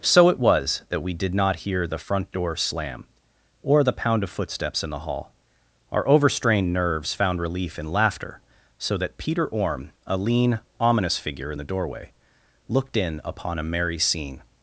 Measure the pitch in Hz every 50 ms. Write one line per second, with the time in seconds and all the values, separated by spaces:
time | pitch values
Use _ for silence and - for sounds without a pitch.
0 | - - - 180 175 175 - - 123 110 90 76 69 71 - - - _ 87 80
1 | 76 92 87 82 95 92 90 101 98 95 92 90 - 101 95 92 87 85 85 78
2 | - - 98 98 92 - - 95 90 85 80 - - - 87 80 76 71 64 60
3 | - _ _ _ _ _ _ _ _ _ _ _ - 139 143 151 139 127 - -
4 | - 117 113 110 98 - - - 95 - - - 80 73 - - - 78 76 73
5 | 78 80 69 67 - - _ _ _ _ _ _ _ _ _ _ _ _ 95 98
6 | - - 143 151 143 135 - - - 120 110 101 95 87 90 92 90 87 80 78
7 | 76 - - - 101 92 90 85 85 82 87 92 92 85 - - 78 78 82 101
8 | 110 104 - - - - - - _ _ _ _ _ _ _ _ - - 101 90
9 | 90 - - - - 156 160 170 160 - - 110 98 85 76 65 69 76 _ _
10 | _ - 95 92 98 113 120 120 123 123 117 110 _ _ _ _ 120 120 120 113
11 | 95 82 - - - 78 71 69 65 73 76 71 71 71 95 95 90 73 60 55
12 | 52 - _ _ _ _ _ _ _ _ _ _ _ - 113 135 131 - - 113
13 | 92 85 78 78 - 85 80 - - 90 85 80 78 80 82 87 87 85 82 80
14 | - - - 82 76 69 67 - - _ _ _